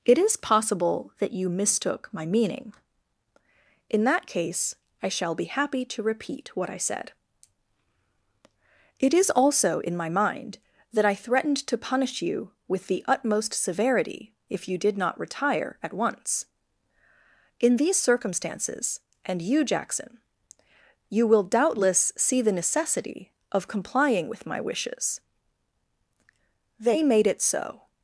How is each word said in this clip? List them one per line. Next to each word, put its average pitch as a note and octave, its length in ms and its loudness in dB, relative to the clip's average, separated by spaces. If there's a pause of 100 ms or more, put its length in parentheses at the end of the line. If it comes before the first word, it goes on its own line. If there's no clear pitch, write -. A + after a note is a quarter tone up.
It B3 140 8
is G4+ 180 2
possible G3 840 0
that - 140 -2
you F#3 160 -2
mistook - 600 -2
my D#3+ 140 -8
meaning. G#3 480 -2 (1160)
In G#3+ 160 2
that D4+ 200 2
case - 500 -4 (280)
I F#3+ 60 -2
shall E3+ 260 -4
be F3 100 -4
happy C4+ 400 -2
to A#3+ 180 -8
repeat - 520 -6
what F#3 140 -4
I - 80 -10
said. - 340 -6 (1900)
It C4+ 140 4
is F#4+ 160 4
also C4 500 4
in F3 160 -4
my E3+ 140 -4
mind F#3+ 480 -2 (360)
that G#3+ 120 4
I G3+ 100 4
threatened C4 420 0 (100)
to A#3+ 100 0
punish C4 440 -2
you E3+ 300 -4 (160)
with F#3 200 -2
the F#3 200 -2
utmost G#3+ 460 0
severity G3+ 800 -2 (160)
if - 180 -6
you F#3 100 -2
did G3+ 200 0
not F#3 220 -2
retire G3 640 -4
at D#3 120 -8
once. - 520 -4 (1120)
In A#3+ 180 6
these E4 200 2
circumstances, - 1080 -2 (240)
and F#3 160 -4
you, C4 220 2
Jackson - 560 -4 (920)
you A3+ 140 4
will G#3+ 160 6
doubtless G3+ 720 2
see - 240 0
the A3 120 2
necessity - 800 -4 (200)
of F#3+ 160 0
complying A3 600 0
with - 180 -12
my - 160 -6
wishes." - 580 -6 (1600)
They A#3+ 220 4
made A3+ 240 6
it F#3+ 160 2
so. - 480 -4 (140)